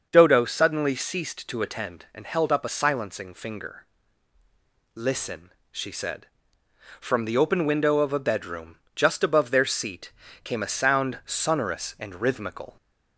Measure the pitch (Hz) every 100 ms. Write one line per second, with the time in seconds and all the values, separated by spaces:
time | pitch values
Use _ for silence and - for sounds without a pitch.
0 | _ 170 165 127 120 - 160 156 147 127
1 | - 185 160 - - 120 104 - 101 85
2 | - - - 165 160 143 120 - 147 135
3 | 104 - 92 87 113 107 82 - _ _
4 | _ _ _ _ _ _ _ _ _ -
5 | 120 131 - 85 87 _ _ - 104 -
6 | 92 76 - _ _ _ _ _ - -
7 | - 123 113 117 156 180 151 151 151 147
8 | 147 139 127 110 95 85 82 - _ -
9 | 156 - 175 156 127 131 135 - 113 90
10 | - _ - - - 117 101 - 135 139
11 | 135 123 - - - 160 104 82 - -
12 | 104 90 120 147 98 - - _ _ _
13 | _